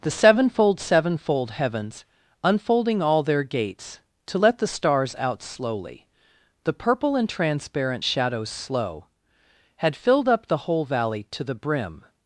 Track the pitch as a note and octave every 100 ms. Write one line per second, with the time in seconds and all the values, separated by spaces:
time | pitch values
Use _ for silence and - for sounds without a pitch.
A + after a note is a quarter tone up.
0 | D#3 - A3 A3 C4 - G#3 F#3+ - E3
1 | E3 E3 - C#3 A#2+ A2 C3+ A2 G#2+ -
2 | - _ _ _ F3 G#3 - A#3+ A3+ G#3+
3 | D#3 D#3 D3 D3 C3+ C3+ G#2+ - - -
4 | _ _ - F#3+ G#3+ A#3+ G#3+ - E3 C#3
5 | C3 - B2+ A2 - - A#2+ G#2+ E2 B1
6 | _ _ _ _ _ _ - - A#3 B3
7 | D4 C#4 A3+ - D#3+ D3 - C#3+ C3 B2+
8 | - C#3 B2 A#2 A2 - - C3 G2+ D#2+
9 | - _ _ _ _ _ _ _ D#3+ C#3+
10 | A#3+ C#4 B3+ A3+ - D#3 - E3 C#3 C3
11 | A2+ G#2+ G2+ - C3+ A2+ D3 D3 F#2+ D#2+
12 | - _